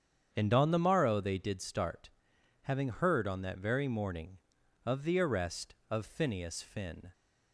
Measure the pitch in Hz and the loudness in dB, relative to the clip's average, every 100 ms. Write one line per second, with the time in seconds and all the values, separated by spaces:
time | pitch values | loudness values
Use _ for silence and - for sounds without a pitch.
0 | _ _ _ - 104 120 151 170 175 190 | _ _ _ 0 4 6 6 4 4 4
1 | 131 104 98 95 104 98 - - 87 - | 4 2 0 -2 -2 -4 -6 -4 -4 -6
2 | - _ _ _ _ _ - 135 139 101 | -18 _ _ _ _ _ -6 -2 -2 0
3 | 180 151 101 95 95 92 104 127 143 110 | 2 2 0 -2 -4 -4 -2 0 0 -2
4 | 101 85 80 92 _ _ _ _ 113 135 | -2 -4 -8 -16 _ _ _ _ -4 -2
5 | 151 180 170 101 87 - - - _ 110 | 0 2 2 2 0 -4 -12 -18 _ -4
6 | 104 - 156 95 85 - - - 92 80 | -4 -4 -2 -2 -6 -10 -10 -8 -8 -10
7 | 95 _ _ _ _ | -16 _ _ _ _